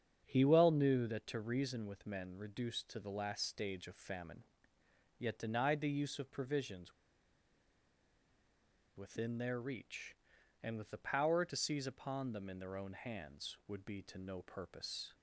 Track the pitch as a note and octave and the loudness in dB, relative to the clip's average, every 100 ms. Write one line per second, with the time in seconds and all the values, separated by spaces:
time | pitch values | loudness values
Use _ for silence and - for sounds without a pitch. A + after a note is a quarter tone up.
0 | _ _ - C3 C#3 D#3+ E3+ D3+ C#3 C3 | _ _ 2 6 10 10 10 8 6 6
1 | A#2 A2 - A#2 G#2+ B2+ C3+ B2 G#2 G2 | 2 -2 -2 -4 0 0 0 -2 -4 -6
2 | G#2 G2+ F#2 F#2 G#2 G#2 A#2+ - - A2 | -6 -6 -6 -8 -8 -2 -2 -4 -6 -6
3 | G2+ G2+ G#2 G2+ - - G#2 F#2 F#2 - | -4 -2 -2 -2 -6 -2 -2 -2 -8 -14
4 | - F#2 E2 - - _ _ _ _ _ | -8 -6 -6 -12 -18 _ _ _ _ _
5 | _ _ A#2 - A2+ A#2 C3+ D3+ D3 C#3+ | _ _ -4 -2 -2 2 2 2 2 0
6 | C#3+ - C3 - B2+ C#3+ B2+ F#2 E2+ _ | -2 -4 -6 -6 0 0 0 -10 -12 _
7 | _ _ _ _ _ _ _ _ _ _ | _ _ _ _ _ _ _ _ _ _
8 | _ _ _ _ _ _ _ _ _ - | _ _ _ _ _ _ _ _ _ -16
9 | G2 - A#2 A#2 B2 B2 B2 A#2+ - - | -10 -4 -2 0 -2 -2 -4 -6 -8 -10
10 | - - _ - _ _ A#2 A2+ G#2 - | -10 -16 _ -20 _ _ -6 -4 -6 -8
11 | - C#3 D3+ E3+ F3 C3 - D3 C3 - | -2 2 4 4 2 -2 0 -2 -2 -6
12 | C#3+ C3+ C3 G#2+ F#2+ F#2 F#2 F#2+ G2 F#2+ | -6 -4 -4 -4 -6 -6 -6 -6 -6 -8
13 | B2+ G#2+ D2 C#2+ - - - G2+ G2 G2 | -8 -8 -10 -10 -10 -10 -8 -8 -6 -8
14 | F#2+ G2 F#2 F#2 - - F2 - - - | -8 -10 -6 -8 -8 -8 -8 -8 -8 -8
15 | - - | -10 -12